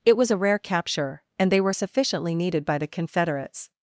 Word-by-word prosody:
It 230 -1 +7
was 250 -2 +3
a 215 - +3
rare 200 +2 +3
capture, 170 -8 -3 0.2
and 190 0 +3
they 195 0 +6
were 195 0 +1
sufficiently 200 -3 -1
needed 165 -3 -1
by 150 -2 0
the 150 - -4
Confederates. 165 -4 -3
180 Hz, 200 wpm, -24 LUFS, 160-200 Hz, 0.2 s, It